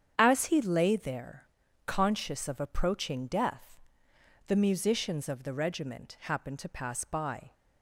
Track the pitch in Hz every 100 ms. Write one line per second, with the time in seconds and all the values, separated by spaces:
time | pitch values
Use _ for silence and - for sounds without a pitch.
0 | _ - 233 262 - 311 214 170 180 220
1 | 147 127 123 - _ _ _ _ - -
2 | 190 214 - 143 - 135 143 - 180 -
3 | - 131 127 180 226 - - - - _
4 | _ _ _ _ - 202 202 185 202 226
5 | - 156 - 127 135 131 160 180 139 120
6 | 123 - - 147 - 147 - - 123 120
7 | - 160 151 120 - _ _ _